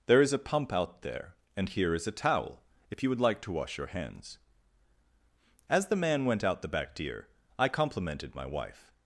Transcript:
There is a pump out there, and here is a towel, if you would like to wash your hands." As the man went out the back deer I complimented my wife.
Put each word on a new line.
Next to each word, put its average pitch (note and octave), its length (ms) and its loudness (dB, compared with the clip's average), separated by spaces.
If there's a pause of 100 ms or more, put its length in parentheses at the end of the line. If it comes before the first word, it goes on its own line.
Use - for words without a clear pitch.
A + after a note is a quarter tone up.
There B2+ 140 10
is C#3+ 120 4
a C3+ 60 0
pump D3 340 -2
out F2+ 300 -2
there, - 320 -8 (200)
and F#2+ 140 0
here F2 240 2
is E2 140 -2
a A2 40 -2
towel, A#2+ 520 -2 (260)
if - 140 -6
you C3 60 2
would B2 120 0
like A#2 200 2
to G#2 100 -8
wash D2+ 260 -4
your C#2 100 -6
hands." - 520 -10 (1300)
As G3 180 2
the A3 80 2
man D#3 300 2
went A2+ 180 2
out F#2 200 0
the - 40 -8
back D2+ 280 -4
deer B1 320 -6 (320)
I C3 100 2
complimented D#2+ 640 -4
my C2 140 -8
wife. C2 440 -8 (140)